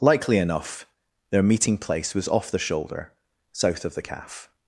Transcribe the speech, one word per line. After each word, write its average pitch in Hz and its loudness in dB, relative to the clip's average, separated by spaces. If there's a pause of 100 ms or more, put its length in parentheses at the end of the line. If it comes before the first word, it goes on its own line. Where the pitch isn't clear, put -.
Likely 131 4
enough 85 -2 (420)
their 98 4
meeting 107 4
place - -4
was 95 -2
off 107 0
the - -2
Shoulder, 82 -6 (400)
south - -2
of 82 -6
the - -8
Calf. - -14 (180)